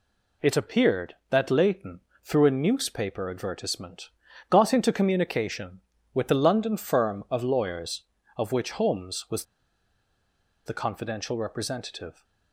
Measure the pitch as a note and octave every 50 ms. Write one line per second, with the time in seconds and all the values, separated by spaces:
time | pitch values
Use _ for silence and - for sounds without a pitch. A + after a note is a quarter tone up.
0 | _ _ _ _ _ _ _ _ - C#3+ - D3+ A#2 - - A3+ B3+ - G2+ F2+
1 | F2 - - _ _ _ - C3+ C3+ - - - F3+ G#3 F#3 - - F#2+ F2 -
2 | _ _ _ _ _ - - D3+ D3 C#3+ C3+ C3 C#3+ F#3+ C4 C4+ - - _ -
3 | G#2+ G2 - - F#2+ F#2 F2+ F#2 - F#2+ F2 - - G2 - - G2 F2 F2 -
4 | - - _ _ _ _ - - - _ - F#3+ A3 - - B3 - A#3 - -
5 | G3 F#3+ F#3+ F3+ F3 - - B2 A2 G2 - - G2+ F2+ F#2 F#2 _ _ _ _
6 | _ _ _ B2+ B2 - D3 C3+ C#3 E3 G3 A3 G#3+ A3+ A3 - - - - B2+
7 | A2+ G#2+ G2+ G2 G2+ _ C3 A#2+ A#2+ B2+ C3+ B2+ G#2+ F#2 F2 E2+ E2 D#2 - -
8 | _ _ _ _ _ _ _ - A2+ G#2 B2+ B2 A2 - - - A3 G#3+ C3 F#2+
9 | F#2 F#2 F2+ - - _ A2+ - - _ _ _ _ _ _ _ _ _ _ _
10 | _ _ _ _ _ _ _ _ _ _ _ _ _ - - - - A2+ G2 -
11 | A2+ G#2+ A2+ G#2+ - - B2 A2+ A2 G#2 - A#2+ G#2+ - C3 A#2+ - - - -
12 | F2+ E2 - _ _ _ _ _ _ _